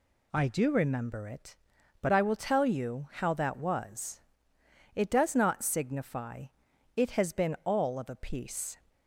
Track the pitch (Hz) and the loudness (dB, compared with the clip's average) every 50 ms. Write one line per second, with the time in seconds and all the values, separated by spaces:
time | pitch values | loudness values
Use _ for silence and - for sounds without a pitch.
0 | _ _ _ _ _ _ - 151 143 127 - 175 220 294 294 233 160 143 135 123 | _ _ _ _ _ _ 0 0 0 2 2 2 2 4 4 4 4 2 2 0
1 | 117 120 120 110 104 104 120 143 _ - - _ _ _ _ _ _ _ _ _ | -2 -4 -6 -8 -8 -10 -12 -14 _ -20 -20 _ _ _ _ _ _ _ _ _
2 | - - 196 196 202 208 220 - - - 269 269 285 262 190 135 123 117 120 135 | 2 4 4 4 4 2 0 -2 0 2 2 4 4 4 2 0 -2 -4 -4 -6
3 | 143 - - - 190 170 160 147 151 135 127 131 143 180 180 123 110 104 104 - | -10 -10 -6 -2 0 0 0 2 0 -2 -2 -2 -2 -2 -2 -2 -4 -8 -10 -10
4 | - - - - _ _ _ _ _ _ _ _ _ _ _ _ - _ _ - | -10 -10 -12 -14 _ _ _ _ _ _ _ _ _ _ _ _ -20 _ _ -2
5 | 208 202 - 247 302 - - 254 220 180 - - - - - 160 143 123 135 139 | -2 2 4 4 4 4 4 4 4 4 2 0 -4 -2 -2 -2 -2 -2 -4 -6
6 | 131 - - 127 117 117 120 127 135 - _ _ _ _ _ _ _ _ _ - | -6 -6 -8 -8 -8 -8 -12 -12 -14 -14 _ _ _ _ _ _ _ _ _ 0
7 | 247 - - - 190 165 - - 175 160 156 - _ 180 202 214 165 127 127 131 | 0 2 2 0 0 2 0 0 0 0 -2 -4 _ -2 0 2 0 0 -2 -6
8 | 127 - 127 _ - - - 127 123 127 - - - - - _ _ _ _ _ | -8 -10 -12 _ -6 -6 -6 -6 -6 -8 -10 -10 -10 -10 -12 _ _ _ _ _
9 | _ | _